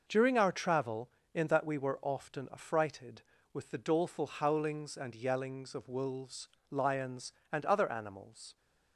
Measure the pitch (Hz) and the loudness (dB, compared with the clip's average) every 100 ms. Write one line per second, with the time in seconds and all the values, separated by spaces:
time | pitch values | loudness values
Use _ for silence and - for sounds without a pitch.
0 | _ 214 247 247 196 - - 160 120 110 | _ 4 6 6 4 4 2 2 2 -6
1 | 123 _ _ 175 156 160 156 147 135 - | -8 _ _ -2 4 4 4 -2 -2 -2
2 | 143 135 - - 127 - - 160 156 - | -2 -4 -6 -10 -10 -12 0 2 2 -2
3 | 120 110 _ _ _ 143 - 139 113 160 | -16 -16 _ _ _ -10 -8 -6 2 2
4 | 175 - 143 - 147 156 151 151 147 - | 2 -2 -6 0 2 2 0 -4 -8 -8
5 | 131 110 127 131 131 131 127 135 123 127 | -10 -4 0 0 -2 -8 -10 -12 -6 -4
6 | 135 131 131 - - _ _ 139 135 135 | -2 -4 -10 -14 -14 _ _ 0 2 0
7 | 131 127 - _ _ 156 - 202 180 113 | -2 -8 -12 _ _ -4 2 2 2 -2
8 | 107 98 107 113 - - _ _ _ | -8 -12 -16 -18 -20 -20 _ _ _